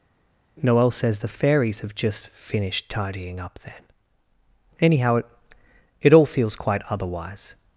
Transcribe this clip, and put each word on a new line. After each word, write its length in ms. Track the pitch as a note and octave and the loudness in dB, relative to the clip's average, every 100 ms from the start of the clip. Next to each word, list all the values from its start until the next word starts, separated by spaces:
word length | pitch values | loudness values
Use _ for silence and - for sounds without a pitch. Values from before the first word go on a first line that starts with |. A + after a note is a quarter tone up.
| _ _ _ _ _ - | _ _ _ _ _ -4
Noel 280 | B2+ A#2 B2 | 2 4 2
says 300 | - A#2+ G#2+ | 2 -2 -2
the 80 | A2+ | -6
fairies 520 | - C#3+ D3 A#2 G#2+ | -2 2 2 0 -4
have 140 | G#2 | -10
just 360 | - A2+ - - | -4 -4 -4 -10
finished 580 | - - G#2 G2 - - | -20 -6 -4 -2 -6 -6
tidying 520 | A#2 G2 F#2+ F2+ F2+ | -6 -6 -8 -10 -10
up 200 | F2+ - | -12 -14
then. 160 | - - _ _ _ _ _ _ _ _ _ - | -20 -20 _ _ _ _ _ _ _ _ _ 0
Anyhow 360 | E3 D3+ B2 A#2 | 2 4 2 0
it 100 | - _ _ - _ _ _ _ | -2 _ _ -20 _ _ _ _
it 140 | C#3+ | 6
all 120 | D#3+ D3 | 8 6
feels 300 | C#3+ A2 - | 0 -2 -4
quite 260 | - G2+ - | -4 -4 -4
otherwise. 640 | G#2 F#2 F2 E2+ G2 - - _ | -6 -6 -8 -10 -16 -18 -20 _